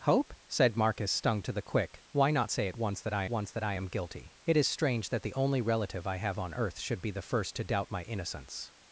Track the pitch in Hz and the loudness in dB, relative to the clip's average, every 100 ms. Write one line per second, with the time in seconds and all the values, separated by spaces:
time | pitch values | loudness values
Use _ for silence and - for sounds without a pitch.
0 | - 202 - - - - 123 110 110 110 | 6 4 4 -8 -8 4 4 6 2 2
1 | 101 - 131 107 - 101 - 123 90 - | -2 0 0 0 -2 -4 0 0 0 -8
2 | - 143 139 151 104 - 101 101 110 98 | -4 2 4 4 0 0 -2 0 -2 -2
3 | 110 104 95 113 101 - 107 95 92 101 | -2 -2 0 -2 -2 -4 -2 -2 -2 -4
4 | 87 87 - - - 156 135 - 147 120 | -4 -8 -14 -6 2 4 2 2 0 0
5 | - 113 107 135 135 139 110 113 104 92 | 0 -2 -2 0 2 2 2 2 0 -2
6 | 90 95 104 95 90 104 104 - - 107 | -4 -2 -2 -2 -4 -2 -2 -2 -4 -2
7 | 110 95 - 117 98 - 104 104 98 95 | -2 -4 -2 0 0 -4 0 0 0 -6
8 | 104 107 82 80 67 - - - - | -4 -4 -4 -8 -10 -12 -12 -18 -20